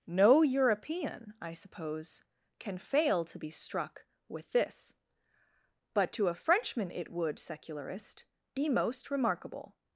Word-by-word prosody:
No 205 - +8
European, 260 - +1
I 165 -3 -7
suppose, 160 -2 -4 0.3
can 200 -5 -6
fail 275 - +2
to 165 - -10
be 155 - -7
struck 160 - -5 0.2
with - - -10
this; - - 0 1.0
but - - +3
to 205 -5 +2
a 175 - +2
Frenchman 255 - +2
it 175 -1 -7
would 165 -3 -2
secularist 155 +5 -6 0.3
be 280 +3 0
most 260 -1 0
remarkable. 265 -5 -2
205 Hz, 125 wpm, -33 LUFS, 170-270 Hz, 1.0 s, No